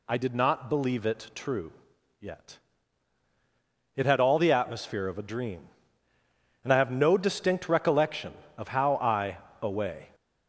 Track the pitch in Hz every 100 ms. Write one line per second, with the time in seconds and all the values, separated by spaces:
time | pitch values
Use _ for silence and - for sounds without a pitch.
0 | - 120 123 120 131 156 120 151 131 123
1 | 107 110 - - - 117 80 - _ _
2 | _ _ 101 78 - - _ _ _ _
3 | _ _ _ _ _ _ _ _ _ -
4 | 135 131 127 156 170 127 - 117 - 107
5 | 95 92 104 117 120 85 - _ _ _
6 | _ _ _ _ _ _ 131 131 127 127
7 | 147 196 190 - 190 185 - 165 - 143
8 | 156 - 95 - - - 107 131 139 139
9 | 123 107 101 90 - - 107 101 98 76
10 | - _ _ _